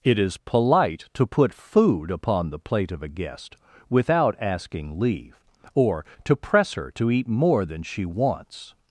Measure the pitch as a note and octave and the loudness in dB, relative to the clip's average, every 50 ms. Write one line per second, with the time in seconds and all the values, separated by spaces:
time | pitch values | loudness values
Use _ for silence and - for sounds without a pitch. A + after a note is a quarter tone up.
0 | _ C3 A#2 G#2 G2 F#2 - - _ - - A#2+ A#2 B2 D3 F#3 D#3 F#2 D#2+ - | _ 4 4 4 2 0 -2 -8 _ 0 0 2 4 4 4 4 2 0 -4 -8
1 | - _ _ - C3 - - - C#3+ A2 - - - - - G#3+ A3+ G3 A2+ E2 | -14 _ _ -2 -2 0 4 2 2 2 2 -8 -20 2 4 4 4 4 2 0
2 | D2+ E2 F#2 E2 - - G#2 F2+ E2+ D#2+ D2 D#2 _ - - G#2+ G2 F2 F2+ D2+ | -2 -6 -6 -4 -2 -2 0 0 0 -4 -6 -10 _ -4 -2 -2 -2 -4 -6 -10
3 | D#2 D2+ D2 F2 F2 D2+ B1+ - - - - _ _ _ _ - _ _ B2 B2+ | -10 -12 -8 -8 -8 -8 -8 -14 -18 -20 -20 _ _ _ _ -20 _ _ 2 2
4 | B2 - D#3+ E3+ D3+ A#2 G2+ - A2+ G2+ F#2 F2 - - - E2 D2+ D2+ D2+ E2+ | 2 4 2 2 2 2 0 -2 -4 -4 -4 -4 -6 -10 -10 -10 -8 -8 -4 -2
5 | A#2 B2 G2+ D2+ - D#2 - _ _ _ _ _ - - _ C#3 B2+ A2 F2 D#2 | -2 -2 -2 -4 -8 -16 -20 _ _ _ _ _ -20 -4 _ 0 0 2 0 -4
6 | - - - - - - D3 - - - - G#3 G3 - - - C#2 C2 - - | -8 -14 -20 -12 -2 -2 -2 -2 0 2 2 2 2 2 -4 -10 -10 -10 -4 -2
7 | A#2 A#2 A#2+ B2+ C3 A#2 A2 A#2+ D#3 F3+ D#3 G#2+ F#2+ D2+ D#2+ D#2+ E2 - - - | 0 0 0 0 0 -2 0 2 2 2 2 2 0 -2 -6 -10 -10 -8 -6 -6
8 | F#2+ F2 E2+ G#2 C3 C3+ F#2 - - _ - - - - _ _ _ _ | -6 -6 -4 -2 -2 -2 -2 -4 -10 _ -20 -20 -20 -20 _ _ _ _